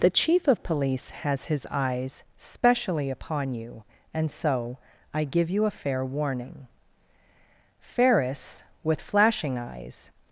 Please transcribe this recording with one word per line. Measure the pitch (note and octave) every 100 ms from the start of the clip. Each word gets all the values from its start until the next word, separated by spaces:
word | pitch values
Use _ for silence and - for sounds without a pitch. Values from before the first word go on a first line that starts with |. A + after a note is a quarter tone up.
"The | F#3
chief | - - F4 -
of | A#3
police | - D3+ C#3 C3 -
has | - D3 C#3 -
his | D3 -
eyes | C#3 C3 B2+ C3 - _ -
specially | - - A#3+ B3 - E3 C#3
upon | B2+ - D3+ C3+
you, | A#2+ A2+ A#2+ - _ _
and | D#3 D#3
so, | - D#3+ C3 A#2+ C3 _ _ _
I | D#3 D3
give | D#3+ E3
you | G3 G#3+
a | -
fair | C#3+ C3 C3
warning." | C#3 D3 B2+ B2 C3+ C3 _ _ _ _ _ _ _ _ _ _ _
Ferris, | - - B3+ G3 B2+ C#3+ - - - _
with | D#3 D#3
flashing | - G3+ A3 - D3 B2
eyes | A#2+ B2 A#2+ - - _ _